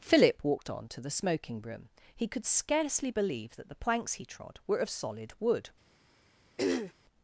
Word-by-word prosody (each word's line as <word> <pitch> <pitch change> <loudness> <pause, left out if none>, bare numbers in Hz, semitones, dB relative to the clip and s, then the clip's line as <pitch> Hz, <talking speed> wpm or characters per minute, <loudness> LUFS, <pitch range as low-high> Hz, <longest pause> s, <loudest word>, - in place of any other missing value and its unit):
Philip 325 -5 +7
walked 145 0 -1
on 110 - -8
to 120 - -11
the 140 +3 -8
smoking 150 - 0
room. 115 +1 -12 0.2
He 230 - -3
could 255 -2 -7
scarcely 295 -3 +4
believe 140 - -3
that - - -15
the 145 - -15
planks 230 +5 0
he - - -11
trod - - -16
were - - +1
of - - -1
solid 110 +1 -5
wood. 235 +2 0
160 Hz, 165 wpm, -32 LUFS, -, 0.2 s, Philip